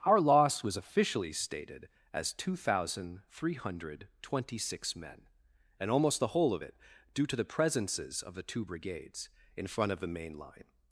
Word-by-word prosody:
Our 220 - +9
loss 145 -4 +7
was 100 -4 -1
officially 195 - +1
stated - - -5 0.2
as - - -1
two 185 -1 -3
thousand, 90 - -1
three 165 +2 -3
hundred, 85 - -9
twenty 130 -3 -4
six 105 - -2
men - - -15 0.5
and 95 +2 -3
almost 140 +4 +5
the - - +3
whole 170 -1 +3
of - - -4
it - - -12 0.4
due 140 - +2
to 140 -2 -2
the 115 -4 0
presences 150 - 0
of - - -14
the 95 - -8
two 115 +4 -5
brigades 85 -4 -9 0.3
in 95 - -6
front 105 +1 0
of 95 - -3
the 95 - -4
main 80 -3 -8
line. 75 - -16
110 Hz, 180 wpm, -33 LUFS, 90-145 Hz, 0.5 s, Our